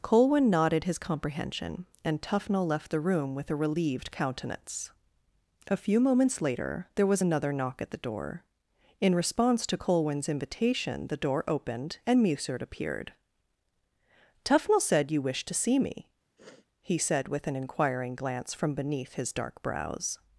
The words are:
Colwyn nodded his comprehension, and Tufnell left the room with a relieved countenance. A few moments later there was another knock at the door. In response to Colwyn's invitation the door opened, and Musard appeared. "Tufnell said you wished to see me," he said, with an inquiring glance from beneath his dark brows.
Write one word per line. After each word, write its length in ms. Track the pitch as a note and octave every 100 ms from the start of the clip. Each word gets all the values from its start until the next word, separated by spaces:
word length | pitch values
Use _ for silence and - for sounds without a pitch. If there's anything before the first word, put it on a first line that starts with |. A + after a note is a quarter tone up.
Colwyn 480 | - A3+ C4 D4 B3+
nodded 360 | E3+ D#3+ D#3+
his 120 | E3+ D#3+
comprehension, 880 | - D#3 D3 D3 C3+ - E2+ A#2+ F3+ _
and 180 | E3 D3+
Tufnell 460 | - G3+ - G3 F3
left 220 | D3+ -
the 100 | D#3
room 360 | D#3+ F3+ C#3
with 160 | C3+ C#3+
a 40 |
relieved 560 | D3+ D#3 D#3+ D#3+ B2+ -
countenance. 800 | - C#3 B2+ A#2+ - - - - _ _ _ _ _ _ _ -
A 100 | F#3+
few 220 | - G#3+
moments 420 | C4+ B3+ C4 -
later 480 | D3 A#2+ C2+ C#2+ -
there 100 | -
was 160 | G3 G3
another 340 | F3+ D3+ C#3+
knock 300 | C#3 B2+ -
at 80 | -
the 60 | -
door. 480 | B2 G#2 C#2+ F3 _ _ _ _ _ _
In 140 | F#3+
response 520 | F3 E3+ - A#3+ A#3+ -
to 120 | F3
Colwyn's 520 | - F3 D3+ D3 D3
invitation 800 | D3 - - A3+ B3+ - B2 -
the 100 | D3+
door 280 | D3 C3+ -
opened, 500 | D3+ - A#2 D3 - -
and 160 | B3
Musard 380 | G#3 C#3 - B2+
appeared. 540 | - - D#2 A#1+ - _ _ _ _ _ _ _ _ _ _ _ _ _
"Tufnell 380 | - G3+ - G#4
said 280 | - D#3+ C#3+
you 120 | D3+
wished 260 | C3+ - -
to 60 |
see 240 | F3+ - F3+
me," 320 | - - - _ _ _ - - _ _
he 180 | - E3
said, 280 | - D3 C3+
with 200 | C#3+ -
an 100 | C3+
inquiring 580 | C3 - D3 B2+ B2
glance 380 | B2+ C3 B2 -
from 220 | - D#3
beneath 400 | C#3+ C#3 C#3+ C3
his 180 | - B2
dark 300 | - B2 -
brows. 560 | B2 - D2+ - - - _